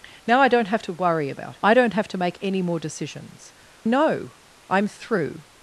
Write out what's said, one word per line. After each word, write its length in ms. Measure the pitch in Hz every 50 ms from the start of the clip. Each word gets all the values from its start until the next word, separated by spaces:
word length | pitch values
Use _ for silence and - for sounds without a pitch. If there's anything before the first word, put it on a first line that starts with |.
| - - - - -
"Now 140 | - 233 262
I 60 | 277
don't 200 | 247 240 240 233
have 160 | 180 220 220 -
to 100 | - 180
worry 360 | 156 185 175 165 160 147 135
about. 280 | - - - - - -
I 120 | - 196 226
don't 200 | 254 247 233 170
have 140 | 220 202 -
to 80 | -
make 220 | 190 180 175 - -
any 220 | - 196 190 190
more 160 | 180 175 170 160
decisions. 720 | 156 151 - - 160 143 - 147 - - - - - - - - - - - - -
know! 480 | 220 240 277 311 302 175 - - 135 - - - - - - - -
I'm 180 | 180 196 208
through! 580 | 196 - - - - 233 185 147 - - 165 147 - - -